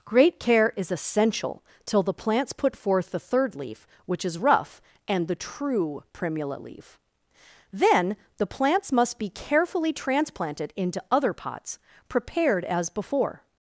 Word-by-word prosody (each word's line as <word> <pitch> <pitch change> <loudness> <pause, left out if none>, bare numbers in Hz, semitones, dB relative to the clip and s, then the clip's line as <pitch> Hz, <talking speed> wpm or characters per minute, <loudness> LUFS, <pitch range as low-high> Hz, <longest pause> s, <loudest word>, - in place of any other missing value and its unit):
Great 265 +10 +6
care 230 -2 +5
is 190 -3 -1
essential 215 +6 +2 0.2
till 205 -3 +3
the 195 - -1
plants 225 +7 0
put 270 -2 0
forth 190 -2 0
the 180 - -3
third 255 +7 0
leaf, 135 -6 -11 0.2
which 180 0 -3
is 170 -2 -3
rough 285 +10 +3 0.3
and 185 -5 -1
the 180 - -2
true 190 - -3
primula 155 -5 -5
leaf. - - -17 0.7
Then 210 - +4 0.2
the 210 - +1
plants 295 - +1
must 240 -1 +3
be 210 -3 -5
carefully 320 - +1
transplanted 190 - -2
into 180 -3 -3
other 260 +4 +3
pots - - -7 0.3
prepared 280 - 0
as 175 -2 -1
before. 215 +7 -3
210 Hz, 145 wpm, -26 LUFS, 180-270 Hz, 0.7 s, Great